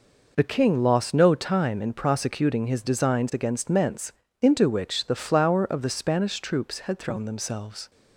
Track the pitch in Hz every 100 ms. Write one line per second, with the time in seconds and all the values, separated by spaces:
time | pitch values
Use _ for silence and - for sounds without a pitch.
0 | _ _ _ - 143 - 262 139 123 120
1 | - 143 175 156 - 190 143 104 110 -
2 | 147 139 127 - 147 117 113 127 127 127
3 | 135 123 123 127 117 120 - 185 139 -
4 | - _ _ _ 262 294 170 104 92 -
5 | - 123 - 156 156 185 196 147 123 -
6 | - 160 202 - - 143 120 - - 185
7 | - 113 107 110 - 110 104 - - _
8 | _